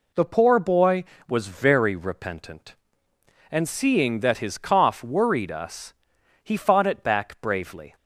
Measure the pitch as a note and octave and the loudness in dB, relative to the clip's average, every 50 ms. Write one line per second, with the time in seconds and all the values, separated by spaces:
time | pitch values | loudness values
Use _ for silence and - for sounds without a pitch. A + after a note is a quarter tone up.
0 | _ _ _ - E3 - - A3+ A3+ A#3+ B3 A#3 E3+ G3 F3+ F3 F3+ F#3 F#3 F#3 | _ _ _ -2 -2 0 2 4 4 6 4 4 2 2 4 4 4 4 2 -2
1 | F3+ _ - - - - B2+ A#2 G2+ G2 F2+ - - C#3 C#3+ C3 A2+ G#2 G2 F2 | -6 _ -20 -20 -8 -4 -4 -4 -4 -4 -10 2 4 4 6 6 4 0 -2 -4
2 | E2 F#2+ E2+ _ - F#2 E2+ D#2+ - - E2 D#2 _ - _ _ _ _ _ _ | -6 -8 -8 _ -10 -10 -10 -10 -14 -16 -18 -18 _ -20 _ _ _ _ _ _
3 | _ _ _ _ _ _ _ _ _ _ - D#3+ E3 D3+ - - C4 C4+ C4 G3 | _ _ _ _ _ _ _ _ _ _ -4 -4 -4 -4 -6 -2 0 0 2 2
4 | C3+ A#2+ A#2 A2 G#2 B2+ A2+ - A#2+ G2+ - - - - G3+ F#3+ E3 A#2+ - - | 0 0 -2 0 0 -2 -2 -2 -6 -10 -10 -12 -4 0 2 2 2 2 0 -4
5 | - A#2 C3 F#3 A3+ A#3+ F#3+ B2 G2+ E2 D#2+ D#2 E2+ - - - - - _ _ | -12 -6 -2 -2 0 0 0 -2 -4 -6 -8 -10 -10 -10 -12 -16 -18 -20 _ _
6 | _ _ _ _ _ _ _ _ _ - A3 G3 - - F#3+ G3 G3 G3 - - | _ _ _ _ _ _ _ _ _ -6 -6 -2 2 4 4 4 2 0 -4 -4
7 | _ A#2 G#2+ G#2 G2+ - - _ - A2 G2+ F#2+ F2+ - - E2+ D2+ C#2+ _ _ | _ -2 -2 -2 -2 -8 -16 _ -4 -4 -4 -4 -4 -10 -14 -18 -18 -18 _ _
8 | _ | _